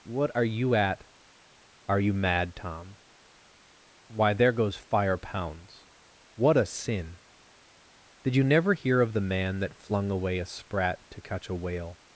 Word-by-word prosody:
"What 140 +6 -2
are 120 0 +3
you 120 +3 0
at? 100 -2 +1 0.8
Are 100 0 +3
you 100 +1 +2
mad, 90 -2 +1
Tom? 90 +3 -11 1.1
Why, 110 -2 +2
there 120 +4 +6
goes 115 -4 0
fire 95 -3 0
pounds. 85 -2 -9 0.5
What - - +5
a - - +5
sin!" 90 -6 -6 1.0
"Did 130 0 0
you 135 - +6
never 165 +9 +5
hear 130 -9 +3
of 115 -2 +2
the 110 - 0
man 95 0 -2
that 95 - -4
flung 100 -1 -3
away 95 -1 -1
a 90 - -4
sprat 95 -1 -4
to - - -16
catch - - -8
a 95 - -4
whale? 90 -1 -7
100 Hz, 160 wpm, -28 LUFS, 90-115 Hz, 1.1 s, there